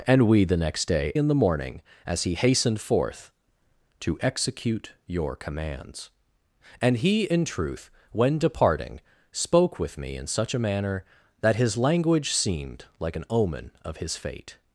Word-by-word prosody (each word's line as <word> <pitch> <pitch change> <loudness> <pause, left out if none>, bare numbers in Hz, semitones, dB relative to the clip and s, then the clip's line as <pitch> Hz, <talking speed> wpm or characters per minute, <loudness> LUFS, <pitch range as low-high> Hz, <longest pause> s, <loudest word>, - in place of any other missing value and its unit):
And 130 -2 +7
we 105 -3 +7
the 90 +1 +1
next 80 -2 -1
day - - 0
in 150 0 +3
the 150 - +3
morning 75 - +1 0.2
as 85 0 -1
he 90 -2 -2
hastened 120 +1 +3
forth - - -2 0.7
to - - -2
execute 110 -3 -2
your 85 -4 -4
commands. 75 -2 -9 0.7
And 125 +1 +4
he, 200 - +3
in 170 -2 +1
truth, 70 - -6 0.2
when 125 +8 +2
departing, 160 0 +1 0.3
spoke 175 +1 +3
with - - -5
me 70 -2 -9
in 65 +1 -10
such 110 - -1
a 130 - -1
manner 100 -3 -2 0.4
that 110 0 +4
his 120 -1 +1
language 160 +3 +3
seemed 70 - -1
like 80 0 -5
an 80 - -7
omen 110 -9 -1
of - - -10
his - - -5
fate. - - -11
110 Hz, 160 wpm, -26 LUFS, 85-130 Hz, 0.7 s, And